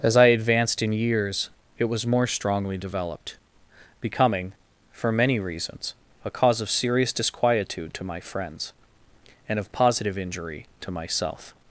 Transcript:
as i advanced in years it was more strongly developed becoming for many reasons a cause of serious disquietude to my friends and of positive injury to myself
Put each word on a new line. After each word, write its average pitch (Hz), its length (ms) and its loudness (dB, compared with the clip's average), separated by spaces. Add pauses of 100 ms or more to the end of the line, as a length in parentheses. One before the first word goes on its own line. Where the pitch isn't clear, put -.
as 117 140 4
i 123 100 10
advanced 117 540 4
in 107 120 0
years 107 560 -2 (280)
it 117 100 0
was 113 200 -2
more 123 180 2
strongly 101 500 -2
developed 90 600 -8 (640)
becoming 104 520 0 (380)
for - 200 -2
many 120 260 4
reasons 90 560 -6 (320)
a 110 60 -4
cause 120 280 4
of 110 120 -4
serious 123 420 0
disquietude 104 800 0
to - 100 -8
my 87 160 -8
friends 80 540 -8 (760)
and 107 120 -2
of 101 120 -8
positive 110 460 2
injury 85 480 -8 (160)
to - 100 -8
myself 82 640 -6 (140)